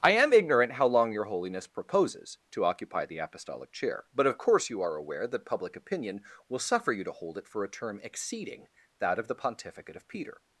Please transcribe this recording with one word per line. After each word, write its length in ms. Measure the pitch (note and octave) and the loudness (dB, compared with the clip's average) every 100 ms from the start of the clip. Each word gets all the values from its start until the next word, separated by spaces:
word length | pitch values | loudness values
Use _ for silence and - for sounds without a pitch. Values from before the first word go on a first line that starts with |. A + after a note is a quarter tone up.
I 80 | F3 | 6
am 200 | G#3+ D4 | 6 6
ignorant 400 | A#3 E3+ B2 A#2+ | 6 6 4 4
how 140 | B2+ C3 | 4 4
long 240 | A#2+ A2+ | 6 4
your 140 | G#2+ | 0
Holiness 420 | G#2 F#2 F#2 F#2 - | -4 -4 -4 -8 -10
proposes 720 | - - G3+ D#3 - - - _ | -12 0 2 2 -2 -16 -20 _
to 160 | - | 0
occupy 400 | F2 F2+ - F2+ | 0 0 -6 -6
the 140 | D2+ D#2 | -6 -6
Apostolic 520 | D#2+ - - B1 - | -8 -10 -12 -12 -12
chair; 340 | - B2+ - _ | -6 -4 -4 _
but 140 | C3+ | 4
of 140 | C3+ B2 | 4 2
course 280 | - G#3+ - | 4 4 4
you 140 | G#2 | -2
are 140 | F2 | -2
aware 320 | D#2 D2+ D2 A2 | -2 -6 -6 -4
that 180 | B2 | -4
public 300 | - G#2 F2 | -4 -4 -4
opinion 480 | F2 - F#3 G#2+ G2+ - - _ | -10 -6 -6 -4 -8 -14 -20 _
will 80 | B2+ | -6
suffer 340 | - A#3 F#3+ | 0 0 0
you 120 | G#2 | -2
to 80 | F2 | -6
hold 260 | - E2+ D#2+ | -8 -10 -10
it 100 | - | -8
for 160 | G#2+ | -6
a 60 | G2 | -6
term 300 | - A#2 G2+ | -6 -8 -8
exceeding 640 | G#2+ - - A3+ F#3 A2+ - _ _ _ | -12 -10 -8 -8 -10 -12 -20 _ _ _
that 220 | F#2 F#2 | 0 0
of 80 | A2+ | -2
the 80 | |
pontificate 600 | B2 B2+ A2+ F2 - - | -4 -4 -6 -14 -16 -18
of 120 | D#2+ _ | -18 _
Peter. 340 | G3+ - - _ _ | -10 -10 -12 _ _